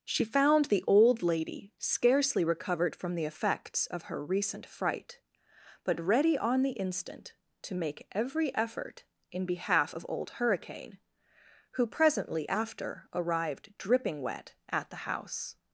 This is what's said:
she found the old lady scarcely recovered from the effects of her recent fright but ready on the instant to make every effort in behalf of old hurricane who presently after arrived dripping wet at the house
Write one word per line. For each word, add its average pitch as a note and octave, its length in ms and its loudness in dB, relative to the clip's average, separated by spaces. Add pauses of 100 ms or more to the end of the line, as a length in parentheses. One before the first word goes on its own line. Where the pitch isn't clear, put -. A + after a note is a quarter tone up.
she - 200 -2
found D4 420 4
the - 220 2
old A3 360 8
lady E3 540 -2
scarcely - 680 2
recovered D#3+ 520 0
from F3+ 200 -4
the E3 100 -2
effects - 640 -2
of - 160 -6
her D3 200 -6
recent F#3+ 420 -4
fright - 540 -6 (640)
but E3+ 160 0
ready C4+ 380 2
on C4 260 2
the C4+ 80 0
instant - 640 -6 (280)
to - 120 -8
make E3 360 -4
every C#4 440 -2
effort - 480 -4 (280)
in F#3 140 -4
behalf F3 480 0
of - 180 -8
old D3+ 220 -4
hurricane - 680 -2 (720)
who A#3+ 140 2
presently A3+ 640 2
after - 640 -4
arrived E3 640 -2
dripping G3 440 0
wet - 340 -6 (140)
at D3 200 -2
the - 80 -12
house - 580 -8 (180)